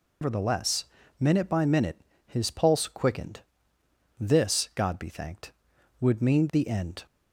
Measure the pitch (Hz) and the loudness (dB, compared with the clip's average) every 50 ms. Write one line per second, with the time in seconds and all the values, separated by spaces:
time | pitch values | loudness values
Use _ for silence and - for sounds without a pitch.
0 | _ _ _ _ 151 143 113 104 95 113 123 - - - - - - _ _ _ | _ _ _ _ -6 -4 -2 -2 0 0 -2 -2 -2 -4 -4 -4 -6 _ _ _
1 | _ _ _ _ 135 147 170 196 185 190 160 165 156 147 151 156 113 85 - _ | _ _ _ _ 2 2 2 2 2 0 0 0 2 2 2 2 0 -2 -4 _
2 | _ _ _ _ _ _ - 120 113 - - - - 160 156 - - - _ - | _ _ _ _ _ _ -4 -4 -4 -4 -2 2 4 4 4 4 0 -8 _ 0
3 | - 131 - - - - - - _ _ _ _ _ _ _ _ _ _ _ _ | 0 0 0 -2 -10 -12 -14 -18 _ _ _ _ _ _ _ _ _ _ _ _
4 | _ _ _ - 107 101 143 160 135 104 - - - - _ - 104 92 90 92 | _ _ _ -8 0 4 4 4 4 2 -2 -4 -4 -4 _ -2 -2 -2 -2 -4
5 | - 76 - - 76 78 92 _ - - _ _ _ _ _ _ _ _ _ _ | -10 -12 -10 -10 -10 -10 -10 _ -18 -20 _ _ _ _ _ _ _ _ _ _
6 | 127 127 117 107 120 127 139 151 160 151 - 151 135 - 117 101 90 82 85 - | 0 0 2 2 2 2 2 2 2 2 0 -2 0 0 -2 -4 -4 -6 -8 -14
7 | - _ _ _ _ _ | -18 _ _ _ _ _